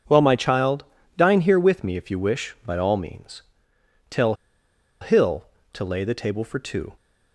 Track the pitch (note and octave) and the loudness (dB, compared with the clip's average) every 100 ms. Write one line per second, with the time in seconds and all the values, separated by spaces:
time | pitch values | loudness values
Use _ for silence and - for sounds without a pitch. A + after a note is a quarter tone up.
0 | - D3 C#3+ B2+ - C3 C3 C#3+ - _ | 4 4 6 2 0 0 0 -4 -10 _
1 | _ - F3 G3+ E3+ F#3 F#3 F3+ G2 F2+ | _ 0 2 4 4 4 4 2 -4 -6
2 | - F#2+ G2 B2+ - - - F2 F#2+ G#2 | -6 -4 -2 -2 -8 -14 -6 -2 0 -2
3 | E2+ - - - _ _ _ _ _ _ | -4 -14 -20 -20 _ _ _ _ _ _
4 | _ - A2+ G#2+ _ _ _ _ _ _ | _ -2 -2 -2 _ _ _ _ _ _
5 | - A3 G#2 D2+ _ _ _ - F#2 F#2 | 0 2 2 -2 _ _ _ -10 -6 -4
6 | G2 A#2+ G#2+ G#2 A2+ C3+ - G2 - - | -4 -4 -4 -6 -6 -8 -6 -8 -8 -16
7 | _ _ _ | _ _ _